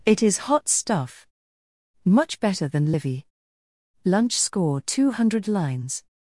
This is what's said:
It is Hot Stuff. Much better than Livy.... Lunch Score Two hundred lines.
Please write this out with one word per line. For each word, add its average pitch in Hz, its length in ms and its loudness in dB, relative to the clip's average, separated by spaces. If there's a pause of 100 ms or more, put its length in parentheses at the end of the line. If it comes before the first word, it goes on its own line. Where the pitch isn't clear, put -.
It 226 200 4
is 208 160 2 (100)
Hot 294 180 0
Stuff. - 600 -2 (760)
Much 240 360 2
better 190 280 -2
than 147 240 0
Livy.... 139 360 -4 (800)
Lunch 214 340 2
Score 156 400 -2
Two 269 320 0
hundred 220 380 0
lines. 131 540 -4 (200)